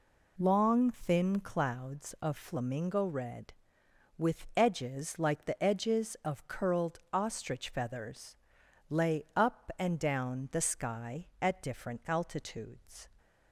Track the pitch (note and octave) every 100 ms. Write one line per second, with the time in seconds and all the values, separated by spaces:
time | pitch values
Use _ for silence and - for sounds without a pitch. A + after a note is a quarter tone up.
0 | _ _ _ - F3+ G3 G#3+ A#3 B3 -
1 | - F3 F#3 G3 - - C#3 B2 C3 C#3+
2 | - - D#3+ C#3+ - D3+ B2 C#3 F3+ G3+
3 | G3 C#3 A#2+ A#2+ A2+ - _ _ _ _
4 | _ - E3 D#3+ - - A#3 F#3 B2 C3+
5 | D#3 - D#3+ D3 - - F#3+ G3+ A3+ A3+
6 | A3 - D3+ C#3 - - F#3 F3 E3+ -
7 | _ F#3 A3 - - B2 - - A#2+ B2
8 | A2 - - - _ _ _ - _ D#3
9 | E3 D#3 - - A#3 - - - F#3 E3
10 | D#3 C#3 B2+ B2+ C3+ E3 - - B2+ A2+
11 | A#2 C#3 - - F#3 F#3 C3+ A#2+ B2 A#2+
12 | - E3 - - - - G#2+ A#2+ - -
13 | - - _ _ _